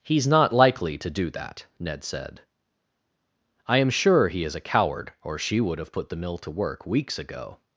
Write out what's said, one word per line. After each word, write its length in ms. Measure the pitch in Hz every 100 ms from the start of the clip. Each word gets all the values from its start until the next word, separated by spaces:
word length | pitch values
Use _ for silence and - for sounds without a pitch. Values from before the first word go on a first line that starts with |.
"He's 240 | - 156 131
not 260 | 156 147
likely 440 | 120 131 - 82 73
to 120 | 82
do 200 | 80 85
that," 340 | - 65 - - _
Ned 260 | 85 71
said. 380 | - 71 - - _ _ _ _ _ _ _ _ _ _ _ _ -
"I 100 | 127
am 120 | 135
sure 380 | - 196 175 95
he 160 | 90
is 100 | 78
a 60 | 80
coward 520 | - 117 87 73 - _
or 160 | - 78
she 220 | - 110
would 180 | 104 80
have 140 | 78
put 180 | - 82
the 60 |
mill 220 | 82 87 87
to 120 | -
work 360 | 80 87 65 -
weeks 320 | 120 143 -
ago." 380 | 71 65 52 - _